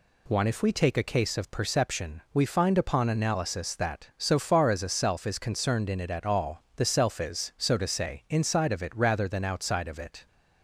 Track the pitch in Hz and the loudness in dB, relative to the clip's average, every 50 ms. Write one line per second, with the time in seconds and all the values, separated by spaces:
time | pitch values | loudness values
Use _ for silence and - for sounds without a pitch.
0 | _ _ _ _ _ - 107 101 101 113 117 - - 220 214 - 175 135 - 123 | _ _ _ _ _ 0 2 2 2 2 0 2 0 0 2 4 2 4 4 2
1 | 107 - - 131 107 - - - 95 _ - - 104 - - 143 127 - - - | -2 0 0 0 0 0 -2 -6 -6 _ -6 -4 -4 0 2 0 0 0 -2 -6
2 | 92 80 76 80 - _ - 139 143 - - 175 175 190 190 180 165 - - 131 | -6 -8 -10 -12 -16 _ 0 0 0 2 2 2 4 4 4 2 2 2 2 2
3 | 120 117 110 113 107 110 107 92 90 - - 95 85 - - - 95 80 73 - | 2 2 2 2 0 0 0 -2 -2 -4 -4 -6 -6 -6 -4 -4 -4 -4 -4 -10
4 | - - _ _ - - 160 139 - - 180 165 156 123 104 87 95 90 - - | -16 -20 _ _ 0 2 2 2 4 4 4 4 6 4 2 2 0 -4 -2 0
5 | - 107 90 82 - 107 95 - - 117 101 - - 139 123 113 104 95 98 92 | 0 0 -2 -2 -4 -6 -6 -4 -4 -4 -4 -2 -2 0 0 0 0 -2 -2 -4
6 | 90 85 87 85 - 104 104 98 80 73 78 - _ _ _ - 131 - - 147 | -4 -4 -6 -4 0 0 2 2 0 -2 -8 -12 _ _ _ -2 -2 2 2 2
7 | 123 107 - - 82 78 85 - - - _ - - - 127 98 95 90 - - | 2 2 0 -4 -6 -6 -4 -8 -8 -8 _ -4 0 0 2 2 0 -2 -2 -4
8 | 85 69 69 - _ _ 151 160 156 - - 170 160 143 107 82 87 82 - 107 | -4 -6 -6 -12 _ _ 0 0 0 2 0 0 0 0 -2 -4 -4 -8 -2 0
9 | 120 113 110 98 101 92 98 95 95 95 92 - - - - 87 85 82 82 82 | 2 2 2 2 0 -2 -2 -2 -2 -4 -4 -4 -2 -2 -2 -2 -2 -6 -10 -10
10 | 85 80 - - - _ _ _ _ _ _ _ | -12 -14 -14 -20 -20 _ _ _ _ _ _ _